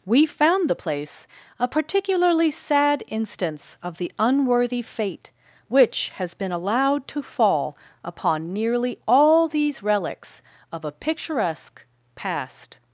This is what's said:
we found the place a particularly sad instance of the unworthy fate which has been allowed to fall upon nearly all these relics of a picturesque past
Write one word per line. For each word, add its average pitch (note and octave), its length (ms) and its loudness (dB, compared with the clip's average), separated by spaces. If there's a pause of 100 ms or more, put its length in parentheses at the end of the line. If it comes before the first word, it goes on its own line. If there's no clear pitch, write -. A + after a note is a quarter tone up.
we C4 200 6
found E4+ 420 2
the F3 80 2
place D3+ 540 -6 (320)
a A#3+ 80 0
particularly E4+ 840 2
sad C#4+ 560 0
instance F#3+ 760 -6
of F3 160 -8
the - 200 -6
unworthy B3 640 2
fate - 480 -6 (380)
which - 480 2
has F3+ 180 -4
been F#3 200 -4
allowed C4 540 0
to F#3+ 140 -6
fall D3+ 540 0 (260)
upon E3 520 -2
nearly A#3+ 520 -2
all D#4 440 6
these D4 340 -2
relics G3+ 580 -2 (300)
of D#3+ 140 -8
a D3 60 -4
picturesque C4 920 -4 (320)
past - 640 -8 (140)